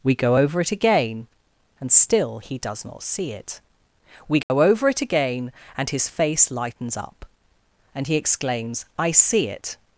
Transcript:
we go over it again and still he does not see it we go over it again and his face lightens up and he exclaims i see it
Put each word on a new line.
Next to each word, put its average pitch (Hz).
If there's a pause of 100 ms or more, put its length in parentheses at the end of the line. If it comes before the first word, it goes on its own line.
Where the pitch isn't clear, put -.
we 131
go 123
over 147
it 170
again 139 (540)
and 131
still 117
he -
does 107
not -
see 170
it - (680)
we 151
go 139
over 214
it 269
again 127 (240)
and 135
his 135
face 156
lightens 120
up - (720)
and 139
he 156
exclaims 120 (120)
i 165
see 165
it - (200)